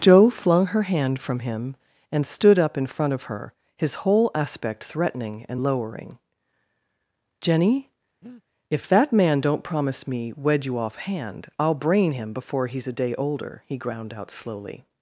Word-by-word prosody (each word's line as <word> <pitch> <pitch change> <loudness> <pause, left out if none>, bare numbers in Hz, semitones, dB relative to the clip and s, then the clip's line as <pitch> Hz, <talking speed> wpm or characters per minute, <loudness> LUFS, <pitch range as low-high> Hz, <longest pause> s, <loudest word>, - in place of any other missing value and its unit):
Joe 195 +4 +10
flung 180 -4 +3
her 215 +3 +1
hand 145 -10 0
from 125 -2 -4
him 120 +2 -6 0.4
and 150 -1 0
stood 205 +7 +6
up 160 -4 +2
in 135 -2 -1
front 145 0 -1
of 135 - -5
her, 105 -3 -9 0.2
his 155 -5 -2
whole 215 +4 +4
aspect 120 -7 -4
threatening 120 -9 -4
and 125 +1 -5
lowering." 125 -5 -3 1.2
Jenny, 195 +12 +2 0.8
if 150 - -3
that 225 +8 +5
man 170 -9 +5
don't 145 +2 0
promise 140 -5 -3
me 115 -3 -5
wed 145 -1 0
you 130 -2 -3
off 110 -1 -4
hand, 150 - -8
I'll 160 +2 +2
brain 165 +4 +2
him 110 -4 -7
before 130 +2 -3
he's 130 0 -7
a 125 - -4
day 125 -1 -2
older," 140 +3 -5
he 140 - -6
ground 115 -3 -7
out 105 -3 -11
slowly. 105 -3 -10
140 Hz, 170 wpm, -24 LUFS, 125-170 Hz, 1.2 s, Joe